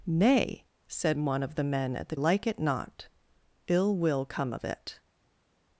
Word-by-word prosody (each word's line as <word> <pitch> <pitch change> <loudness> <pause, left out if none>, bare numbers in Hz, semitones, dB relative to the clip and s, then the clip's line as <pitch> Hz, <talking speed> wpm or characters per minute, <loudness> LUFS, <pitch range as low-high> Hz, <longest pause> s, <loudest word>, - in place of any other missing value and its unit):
"Nay," 195 +11 +4 0.2
said 155 -2 0
one 140 -2 0
of 135 - -6
the 150 -2 -1
men 135 -2 -1
at - - -8
the 160 - -4
like 165 - +2
it 225 - -1
not. 145 -4 -3 0.6
Ill 185 +4 +3
will 160 -7 +1
come 135 -3 -4
of - - -9
it. - - -7
155 Hz, 165 wpm, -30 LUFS, 135-175 Hz, 0.6 s, Nay